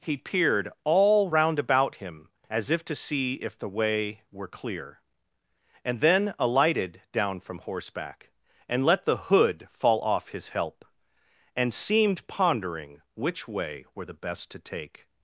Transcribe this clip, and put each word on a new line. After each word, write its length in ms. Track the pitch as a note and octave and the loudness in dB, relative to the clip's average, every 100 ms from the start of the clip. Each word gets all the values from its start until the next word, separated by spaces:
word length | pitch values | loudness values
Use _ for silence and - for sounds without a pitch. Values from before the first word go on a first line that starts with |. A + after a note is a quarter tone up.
He 160 | - C#3+ | -4 -6
peered 520 | - F#3 D#3+ G#2 G2 - | -2 0 2 2 -2 -6
all 460 | D3+ F3 G3+ G#3+ F#3+ | 2 4 6 6 4
round 320 | D#3 D#3+ D3+ | 2 2 0
about 360 | B2 C3 C3+ | 2 2 2
him 340 | - F#2+ D#2+ - _ _ | -2 -12 -12 -20 _ _
as 220 | A2+ G#2+ | -4 0
if 120 | E3 | -2
to 100 | - | -2
see 400 | C#3+ - C#3+ B2+ | -6 -4 -2 -2
if 220 | C3 G#2+ _ | -4 -8 _
the 120 | A2 | -6
way 520 | G2+ A2 G#2+ G#2 G#2 _ | 0 0 0 -2 -8 _
were 160 | G2+ F#2+ | -12 -12
clear, 540 | - B2 F2+ C#2 D2 _ _ _ _ _ _ _ _ | -8 -6 -6 -10 -18 _ _ _ _ _ _ _ _
and 160 | B2+ A#2 | -6 2
then 340 | D3+ F#3 G3+ - | 4 4 0 0
alighted 640 | B2 B2+ D#3 C3+ F#2 F#2 _ | 2 4 4 2 -4 -8 _
down 300 | A2+ G2+ F#2 | -2 -2 -4
from 180 | - F2+ | -8 -12
horseback 680 | - F#2 - - D2+ - - _ _ _ - | -8 -8 -8 -10 -10 -14 -20 _ _ _ -6
and 180 | B2 | 0
let 200 | C3+ F#3+ | 2 2
the 120 | - B2 | 2 -2
hood 500 | - F#3+ B2+ E2 - | 4 4 4 2 -14
fall 280 | _ A#2+ A2 | _ 2 2
off 280 | G#2+ G2 - | 0 -2 -2
his 200 | F#2+ - | -12 -6
help, 360 | G2+ E2 _ - _ _ _ _ _ _ | -4 -4 _ -20 _ _ _ _ _ _
and 180 | - B2 | -2 -2
seemed 520 | - - A3 G#3+ F#3+ - | 0 0 2 2 0 -6
pondering 760 | - F#3 B2+ F2+ E2 D2 C#2+ _ | 0 0 2 -2 -8 -10 -18 _
which 320 | - C3 F2+ - | -6 -6 -6 -6
way 380 | G2+ D#2+ C#2+ - | -4 -4 -8 -14
were 120 | - | -14
the 80 | F2 | -12
best 360 | D#2+ F2+ F2+ - | -10 -8 -8 -10
to 80 | F#2 | -16
take. 500 | - F2+ D2+ - _ _ | -10 -10 -10 -16 _ _